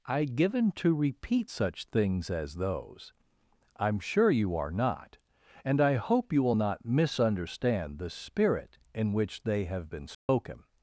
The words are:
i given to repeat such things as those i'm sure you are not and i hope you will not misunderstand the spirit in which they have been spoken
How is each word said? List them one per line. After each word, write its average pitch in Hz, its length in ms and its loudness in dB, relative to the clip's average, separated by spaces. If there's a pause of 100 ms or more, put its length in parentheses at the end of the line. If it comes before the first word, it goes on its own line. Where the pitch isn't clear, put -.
i 143 180 0
given 190 520 2
to 170 180 2
repeat 147 560 0
such - 380 -4
things 95 440 0
as 80 240 -4
those 87 580 -6 (640)
i'm 104 240 0
sure 214 320 2
you 104 240 2
are 78 160 -2
not 101 460 -4 (480)
and 139 160 0
i 143 140 4
hope 233 400 0
you 139 80 4
will 120 140 2
not 107 300 0
misunderstand 110 1160 0
the 87 100 -6
spirit - 680 -2 (120)
in 107 220 0
which 107 300 -2
they 104 220 0
have 85 240 -6
been 73 180 -10
spoken - 560 -4 (180)